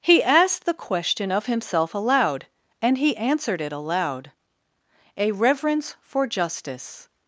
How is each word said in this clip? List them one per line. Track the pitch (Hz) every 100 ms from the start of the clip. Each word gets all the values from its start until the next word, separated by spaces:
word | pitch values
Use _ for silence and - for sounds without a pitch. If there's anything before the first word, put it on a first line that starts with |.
He | - 339
asked | 226 302 370 -
the | -
question | 330 - 175 170 - 190
of | 190 233
himself | 233 - 170 165
aloud, | 202 220 269 180 139 - _ _ _
and | 240 262
he | 302 226
answered | 233 294 - 175
it | 147
aloud: | 147 151 175 165 131 135 _ _ _ _ _ _ _ _ -
A | 214
reverence | 196 233 277 302 302 294 -
for | _ 269
justice. | 262 196 170 - 151 127 - - - _